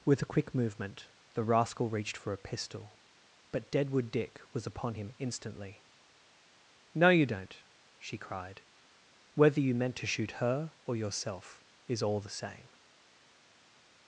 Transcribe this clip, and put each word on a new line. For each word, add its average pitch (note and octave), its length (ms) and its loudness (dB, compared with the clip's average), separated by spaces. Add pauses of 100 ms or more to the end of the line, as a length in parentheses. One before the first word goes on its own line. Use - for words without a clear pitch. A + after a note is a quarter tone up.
With C#3+ 200 4
a - 20 0
quick - 300 -2
movement G#2+ 560 -4 (240)
the A#2 80 0
rascal A#2 440 2
reached G#2+ 300 -4
for G#2 160 -6
a F#2+ 40 -6
pistol, - 640 -10 (520)
but A#2+ 180 -4
Deadwood C3+ 400 0
Dick - 320 -4 (100)
was A#2+ 140 -4
upon A2+ 300 -4
him G2+ 240 -8
instantly. G2+ 680 -8 (1080)
"No E3+ 160 8
you E3 160 8
don't," F#2+ 360 -8 (360)
she - 200 -10
cried. F#2+ 460 -10 (720)
"Whether D3 260 8
you C3 160 4
meant B2 220 0
to - 80 -6
shoot - 340 -4
her C3+ 320 0 (140)
or B2 100 -2
yourself, G#2 720 -6 (200)
is A#2 160 -2
all G#2 200 0
the G2+ 80 -12
same. - 400 -12 (1400)